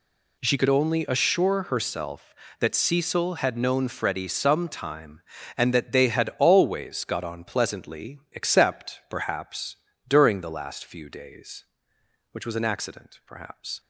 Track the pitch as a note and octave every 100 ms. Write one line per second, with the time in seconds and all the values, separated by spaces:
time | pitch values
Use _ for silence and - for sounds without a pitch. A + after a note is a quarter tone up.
0 | _ _ _ _ - C3+ C3 C#3 D#3 D#3+
1 | D3+ B2+ - - F#3 G3 F#3 B2 - E2
2 | C#2+ C#2+ _ _ - - A#2 - - F3
3 | E3 F3+ F3 E3+ C3+ A#2+ B2+ C3 B2+ -
4 | G#2 F#2+ F#2 - C#3+ D#3+ E3+ - E2 D#2
5 | D#2 D2+ _ - - - B2 B2 - B2+
6 | B2+ A2+ A2+ - D3 F#3+ C3 D#2+ C2+ -
7 | - F2+ F2 F2 F2 B2+ A#2 G2 E2+ D#2
8 | A2 C#3+ _ - - - B2 - - -
9 | _ F#2 - D#2 D#2 - - - _ _
10 | _ C#3+ C3+ G2 E2+ D#2+ C#2+ - - E2+
11 | D2 D2 C#2+ D2 - - _ _ _ _
12 | _ _ _ A2+ A#2+ A2 A2+ G2+ - -
13 | - - _ - F2+ - - -